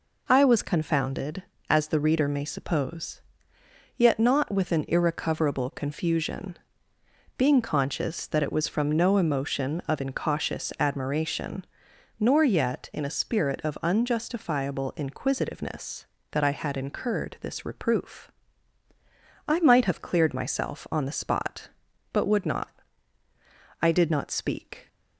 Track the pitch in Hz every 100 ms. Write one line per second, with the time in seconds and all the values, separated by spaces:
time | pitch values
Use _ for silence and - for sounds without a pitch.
0 | _ _ - 262 277 233 - 165 151 143
1 | 127 135 139 170 - _ _ 156 - 151
2 | 151 160 143 143 143 - - 160 131 165
3 | - - _ _ _ _ _ - _ -
4 | 233 - 226 277 - 196 185 160 - 175
5 | 170 - - 156 151 143 127 - 143 -
6 | 170 165 - 64 - 170 _ _ _ _
7 | _ _ - - 269 277 - 147 135 -
8 | - - - 151 151 156 151 - 147 156
9 | 180 202 165 139 147 - 135 160 - 156
10 | 139 131 - 147 - - - - 147 139
11 | 131 147 160 - - - - _ _ -
12 | _ _ 214 294 302 185 123 139 - -
13 | 147 - - 220 143 135 156 147 165 202
14 | 240 233 - - - 147 135 135 135 -
15 | 139 - 269 277 - - - - - -
16 | _ _ _ 156 143 143 151 139 139 -
17 | 247 180 - - - - - - - 220
18 | - - - _ _ _ _ _ _ _
19 | _ _ _ _ - 330 320 247 220 -
20 | - 175 165 120 - - - 147 - 160
21 | 135 - - - - - - _ _ _
22 | _ 214 - 147 170 120 - _ _ _
23 | _ _ _ _ _ - - - 170 165
24 | 160 156 - - - - _ - - _
25 | _